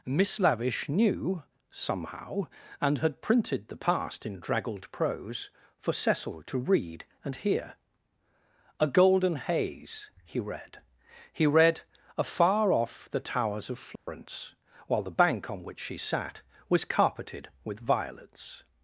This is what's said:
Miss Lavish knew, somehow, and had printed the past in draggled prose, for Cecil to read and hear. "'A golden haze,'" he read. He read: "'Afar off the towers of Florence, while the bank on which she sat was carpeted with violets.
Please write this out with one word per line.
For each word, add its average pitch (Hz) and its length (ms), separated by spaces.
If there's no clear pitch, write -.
Miss 151 340
Lavish 123 500
knew, 160 540
somehow, - 800
and 147 160
had 147 240
printed 226 460
the - 100
past - 480
in 98 160
draggled 110 520
prose, 107 580
for - 140
Cecil 101 520
to - 140
read 123 460
and 139 140
hear. - 400
"'A 156 80
golden 185 480
haze,'" 127 760
he - 160
read. 101 380
He 156 120
read: 160 360
"'Afar 190 560
off - 380
the 135 100
towers 107 480
of 127 100
Florence, - 760
while 110 140
the 95 100
bank 139 380
on 95 120
which 92 180
she 90 180
sat - 420
was 175 160
carpeted - 640
with 107 140
violets. - 840